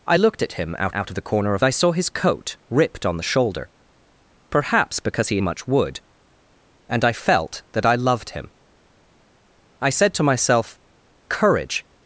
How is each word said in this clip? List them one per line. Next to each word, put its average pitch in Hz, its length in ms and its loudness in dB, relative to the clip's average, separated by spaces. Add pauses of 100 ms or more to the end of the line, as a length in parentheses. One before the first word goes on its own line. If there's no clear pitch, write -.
I 170 100 4
looked 214 260 2
at - 120 -4
him 82 240 -4
out - 180 -2
out 101 180 -6
of 92 60 -12
the 92 60 -4
corner 104 340 0
of 98 100 2
I 131 60 4
saw 175 220 2
his 175 180 -2
coat - 480 -2 (120)
ripped - 360 0
on 87 120 0
the 82 60 -6
shoulder, 107 460 -2 (800)
perhaps - 500 0
because - 300 -2
he 104 100 0
much 90 280 -4
wood, 107 340 0 (880)
and 120 140 0
I 120 80 4
felt - 600 -2
that 110 140 -2
I 120 100 6
loved 123 360 -2
him. - 200 -10 (1300)
I 135 100 0
said 202 260 2
to 160 80 0
myself, 127 560 2 (500)
"Courage!" 113 560 0 (200)